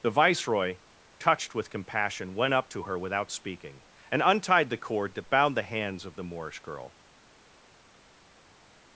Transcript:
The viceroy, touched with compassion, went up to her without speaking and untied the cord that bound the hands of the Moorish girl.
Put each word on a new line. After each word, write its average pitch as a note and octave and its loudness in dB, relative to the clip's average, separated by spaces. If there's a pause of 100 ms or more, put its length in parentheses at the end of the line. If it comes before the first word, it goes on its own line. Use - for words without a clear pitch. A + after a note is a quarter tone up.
The A#2+ 4
viceroy, A2 4 (400)
touched - 2
with A2 -2
compassion, G#2 -4
went B2+ 2
up C3 0
to G2 -8
her F#2 -4
without F#2+ -4
speaking D#2 -12 (260)
and C#3 0
untied F3+ 4
the A#2 -2
cord G2+ -2
that - -8
bound C#3 4
the A2 0
hands G2 -4
of F2 -12
the F#2+ -8
Moorish E2+ -8
girl. C2+ -12 (2000)